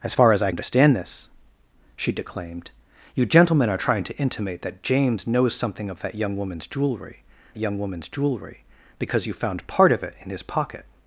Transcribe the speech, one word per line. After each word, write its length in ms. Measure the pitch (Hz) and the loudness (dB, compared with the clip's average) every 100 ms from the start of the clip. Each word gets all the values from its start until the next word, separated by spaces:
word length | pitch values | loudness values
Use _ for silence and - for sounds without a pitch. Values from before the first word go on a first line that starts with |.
"As 100 | - | -2
far 220 | - 120 | 6 6
as 80 | 104 | 6
I 100 | 98 | 2
understand 460 | 87 - 127 147 110 | -2 0 4 6 4
this," 320 | - - - - - _ _ _ _ - | -2 -12 -14 -20 -20 _ _ _ _ -6
she 160 | - | -4
declaimed, 600 | 104 - - 85 85 - _ _ _ - - | -4 -8 -10 -10 -12 -14 _ _ _ -10 -2
"you 100 | 117 | 6
gentlemen 440 | 160 170 160 117 | 6 8 4 4
are 80 | 92 | 0
trying 260 | - 107 87 | 0 -2 -4
to 120 | - | -4
intimate 440 | 135 - 98 90 | -2 -2 -6 -6
that 220 | 92 92 | -8 -8
James 440 | - 131 135 110 - | -2 2 2 0 0
knows 280 | 123 127 - | 2 2 2
something 340 | 113 95 104 | -2 -4 -8
of 100 | 92 | -6
that 140 | 92 104 | -8 -4
young 220 | 104 98 | -4 -4
woman's 300 | 98 85 - | -6 -8 -8
jewelry 560 | 139 143 107 92 - _ - - 107 | -4 -2 -4 -10 -18 _ -20 -20 -6
young 220 | 107 101 | -4 -2
woman's 300 | 101 87 - | -6 -8 -8
jewelry, 560 | - 143 117 87 - _ - - _ | -2 -2 -2 -8 -18 _ -20 -20 _
because 280 | 127 117 107 | -2 -2 -2
you 60 | |
found 340 | 95 110 92 - | -4 -4 -4 -6
part 260 | - 185 | 4 4
of 100 | 117 | 4
it 120 | 87 - | -2 -12
in 80 | 92 | -10
his 120 | 95 | -10
pocket. 420 | - - 143 - - _ | -6 -6 -6 -10 -18 _